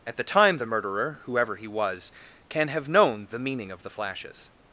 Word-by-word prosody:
At - - -10
the - - -2
time 200 -3 +6
the 150 - -5
murderer, 110 +5 -3
whoever 120 -4 -1
he 110 - -13
was, 105 -4 -4 0.4
can 155 -1 0
have 155 -1 -5
known 150 - +5
the 115 +3 -9
meaning 130 -6 -5
of 90 - -15
the - - -11
flashes. - - -9
120 Hz, 205 wpm, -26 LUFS, 105-155 Hz, 0.4 s, time